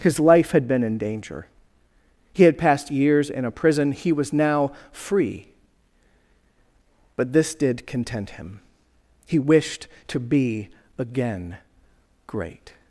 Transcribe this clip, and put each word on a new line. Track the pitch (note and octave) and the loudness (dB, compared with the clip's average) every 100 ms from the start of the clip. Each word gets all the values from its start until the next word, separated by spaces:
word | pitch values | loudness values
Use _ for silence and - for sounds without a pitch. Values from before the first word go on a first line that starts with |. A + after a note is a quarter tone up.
His | F3+ D3 | 0 4
life | D#3 E3+ D#3 | 6 6 6
had | D#3+ B2 | 0 0
been | B2+ | -2
in | A2+ A2 | -2 -4
danger. | G#2+ A2 - D2+ - _ _ _ _ _ _ _ _ | -6 -8 -10 -16 -16 _ _ _ _ _ _ _ _
He | - | 6
had | E3+ - | 6 6
passed | D#3+ C#3 - | 2 2 -2
years | C#3 C#3+ D3 C#3+ | 0 2 2 0
in | - | -4
a | B2 | -6
prison. | - E3 D3 C#3+ | 0 2 2 -2
He | C3+ F3+ | -2 -2
was | D3 C#3 | -2 0
now | D3 D3+ D3 C#3 - - | 0 0 0 -2 -6 -20
free: | - - G3+ A#2+ G2+ - _ _ _ _ _ _ _ _ _ _ _ _ _ _ _ _ | -20 -4 -2 -2 -6 -18 _ _ _ _ _ _ _ _ _ _ _ _ _ _ _ _
but | - B2+ | -6 2
this | D3+ D#3 | 2 2
did | - C#3 A#2+ | -2 -2 -2
content | - B2 A#2 A#2 G2+ | -6 -6 -4 -6 -8
him: | - D#2+ G2+ _ _ _ _ _ _ _ | -12 -18 -18 _ _ _ _ _ _ _
he | D#3+ | -2
wished | C#3 D#3 - - - - - | 4 4 2 -14 -18 -20 -10
to | C#3+ | -10
be | A#2+ D3 B2+ A2 G2+ - _ - | -2 0 0 -6 -10 -20 _ -12
again | A#2+ B2+ A#2+ G2 F2 - _ _ _ _ _ _ | -8 -4 -4 -6 -10 -14 _ _ _ _ _ _
great. | - A2 E2 - - _ _ | -12 -10 -10 -14 -20 _ _